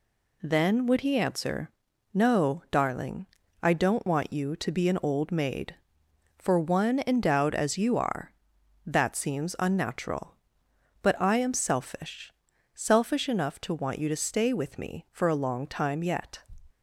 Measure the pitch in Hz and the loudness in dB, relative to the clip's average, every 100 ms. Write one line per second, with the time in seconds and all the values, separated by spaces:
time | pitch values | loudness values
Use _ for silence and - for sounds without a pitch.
0 | _ _ _ _ 156 156 170 226 247 254 | _ _ _ _ 0 2 4 2 2 2
1 | 277 269 139 131 - - 160 _ _ _ | 2 0 0 -2 -6 -6 -8 _ _ _
2 | _ 190 240 233 143 160 _ 147 135 127 | _ 2 4 4 2 0 _ 2 2 -2
3 | 127 - 190 _ _ _ 175 170 185 233 | -6 -8 -14 _ _ _ 2 4 2 2
4 | 185 156 - 147 139 160 - 170 175 185 | 2 0 0 -4 -4 -4 -2 0 2 2
5 | 147 143 156 165 139 - - - _ _ | 0 0 0 0 0 -4 -8 -12 _ _
6 | _ _ _ _ - 180 160 180 220 262 | _ _ _ _ 2 2 4 2 2 0
7 | 254 254 175 143 147 - 147 - 226 196 | 0 2 4 4 2 0 -2 0 0 0
8 | - - - _ _ _ _ _ - 147 | 0 -4 -10 _ _ _ _ _ -2 0
9 | 123 - - 139 165 - 180 190 120 - | 0 -2 -4 -4 -4 -2 0 0 -2 -4
10 | - 73 - _ _ _ _ _ _ _ | -8 -8 -10 _ _ _ _ _ _ _
11 | 202 - 185 226 254 254 - 131 - - | 0 2 2 2 0 -2 0 0 -2 -14
12 | 156 - - _ _ _ _ - - 220 | -14 -14 -18 _ _ _ _ -12 2 2
13 | 233 294 - 220 143 - - 156 135 - | 4 -4 -2 -2 -2 -6 -8 -4 -4 -4
14 | 151 151 - 208 233 226 - - - - | -4 -2 -2 0 0 0 -4 -6 -10 -10
15 | - - 175 151 131 123 143 - 147 143 | -16 -2 0 2 -2 -4 -6 -4 -2 -2
16 | 175 165 - - - - - _ | -2 -4 -6 -20 -18 -20 -20 _